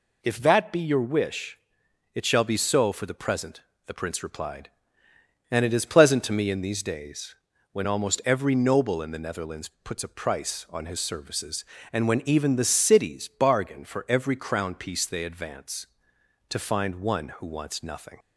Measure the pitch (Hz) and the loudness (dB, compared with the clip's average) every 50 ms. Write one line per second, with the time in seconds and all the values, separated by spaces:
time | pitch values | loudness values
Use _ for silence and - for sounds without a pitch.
0 | _ _ _ _ _ 123 110 123 123 151 175 214 214 - - 175 170 156 147 135 | _ _ _ _ _ -4 -4 2 4 6 6 6 4 0 -6 -4 0 2 2 2
1 | 120 117 151 156 104 73 - - - - - _ _ _ _ _ _ _ _ _ | 2 2 0 0 0 0 -4 -10 -10 -12 -16 _ _ _ _ _ _ _ _ _
2 | _ _ _ 113 - - - 120 113 107 113 101 - - - 139 117 104 98 - | _ _ _ -4 -2 2 2 2 4 2 0 0 0 2 4 4 4 4 0 -4
3 | 104 87 87 _ - - 101 87 - 80 - - _ _ _ _ _ - - - | -8 -8 -8 _ -2 -2 -2 -2 -4 -10 -16 -20 _ _ _ _ _ -14 -8 -6
4 | - 87 - - - 82 - - 82 73 69 69 69 - _ _ _ _ _ _ | -6 -6 -4 -6 -8 -10 -8 -8 -8 -8 -8 -12 -16 -20 _ _ _ _ _ _
5 | _ _ _ _ _ _ _ _ _ _ 123 120 120 117 117 117 - - - 170 | _ _ _ _ _ _ _ _ _ _ 2 2 2 4 2 0 -2 6 10 10
6 | 156 139 139 123 - - 104 104 104 98 98 95 92 98 104 101 - 98 82 73 | 10 10 8 2 2 0 0 0 2 0 0 -2 -2 -4 -4 -4 -4 -6 -6 -6
7 | 73 73 - - - - - _ _ _ _ _ _ _ _ 98 98 101 101 104 | -10 -12 -12 -14 -14 -16 -18 _ _ _ _ _ _ _ _ -2 0 0 0 0
8 | 104 98 - - - 127 131 127 139 139 135 127 123 127 131 139 131 113 90 80 | 0 0 -2 -2 2 0 0 2 2 2 2 4 4 6 6 4 4 2 -2 -2
9 | 78 78 80 78 80 82 85 90 82 78 80 78 76 - _ _ _ - - - | -4 -6 -8 -8 -8 -8 -6 -8 -8 -8 -8 -10 -12 -14 _ _ _ -12 -10 -8
10 | - - _ - - 123 104 80 - - - - - - 82 82 80 85 90 - | -10 -12 _ -4 -2 -2 -2 -2 -4 -6 -8 -8 -12 -10 -10 -10 -8 -8 -6 -6
11 | - - - 78 73 - - - 80 76 78 - - _ - - - - - 113 | -6 -6 -6 -8 -10 -8 -10 -10 -8 -8 -10 -10 -10 _ -20 -20 -18 -4 -2 0
12 | 113 113 113 127 - 139 151 151 143 143 131 120 123 - - - - - 220 208 | 2 2 2 2 2 2 2 4 4 4 2 2 2 2 2 2 6 6 6 6
13 | 123 80 71 65 - - _ _ 135 135 131 107 92 - 78 69 71 - - 101 | 6 2 -8 -10 -14 -14 _ _ 4 4 4 2 0 -4 -10 -18 -16 -10 -10 -10
14 | - - 120 127 131 139 131 131 - - 123 104 98 92 90 - - 98 90 - | 0 2 0 2 2 0 -4 -4 -2 -2 0 0 0 -2 -6 -8 -10 -8 -4 -4
15 | - - - 85 85 85 85 87 85 78 71 69 - - - - - _ _ _ | -4 -4 -4 -6 -6 -6 -6 -8 -10 -10 -10 -16 -12 -10 -10 -10 -12 _ _ _
16 | _ _ _ _ _ _ _ _ _ _ - 120 - - 110 101 98 98 90 90 | _ _ _ _ _ _ _ _ _ _ -6 -6 -2 0 0 0 0 -2 -4 -4
17 | 95 110 110 85 76 67 - - 95 82 78 76 76 73 - - - 82 78 - | -2 -2 -2 -2 -4 -10 -12 -12 -12 -8 -8 -8 -8 -8 -10 -10 -8 -10 -10 -12
18 | - - 80 71 _ _ _ | -14 -18 -20 -20 _ _ _